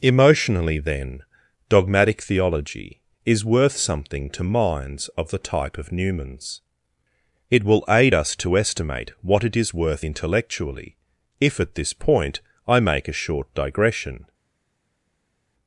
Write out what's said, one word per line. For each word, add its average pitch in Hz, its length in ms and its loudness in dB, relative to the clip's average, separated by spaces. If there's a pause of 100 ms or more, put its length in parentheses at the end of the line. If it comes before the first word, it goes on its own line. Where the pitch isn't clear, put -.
Emotionally, 127 760 4
then, 69 420 -6 (480)
dogmatic 101 540 4
theology 80 760 -4 (220)
is 110 220 2
worth 123 320 2
something 71 540 -6
to - 120 -8
minds 85 680 -4
of 82 200 -8
the - 80 -6
type 71 400 -6
of 73 140 -12
Newman's. 87 720 -6 (880)
It 123 120 4
will 104 240 4
aid 113 280 4
us 76 240 0
to 90 200 2
estimate 76 540 -4 (100)
what 98 220 2
it 117 140 -2
is 110 160 -2
worth 80 320 -2
intellectually, 80 920 -6 (420)
if 139 200 0
at 90 140 -2
this - 200 -6
point 98 480 -2 (260)
I 120 100 4
make 82 300 0
a - 120 -8
short 71 360 -6
digression. 71 720 -4 (1400)